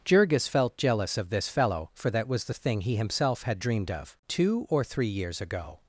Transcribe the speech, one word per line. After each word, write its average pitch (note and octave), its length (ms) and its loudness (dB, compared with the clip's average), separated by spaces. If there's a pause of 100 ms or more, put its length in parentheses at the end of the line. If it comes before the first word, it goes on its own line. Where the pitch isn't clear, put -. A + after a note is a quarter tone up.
Jurgis F3+ 440 4
felt B2+ 300 2
jealous A2 380 0
of F#2+ 140 -4
this G2+ 180 -2
fellow; F#2 460 0
for - 160 -4
that A2 180 0
was B2+ 180 -2
the A#2+ 100 -6
of - 80 -4
thing A2 240 -2
he A2+ 160 -2
himself A#2 460 -2
had G2+ 180 -4
dreamed G#2+ 320 0
of, F2 340 -10
two G#3 420 0
or C#3+ 160 2
three B2+ 220 -2
years G2 340 -4
ago. F2 380 -8 (100)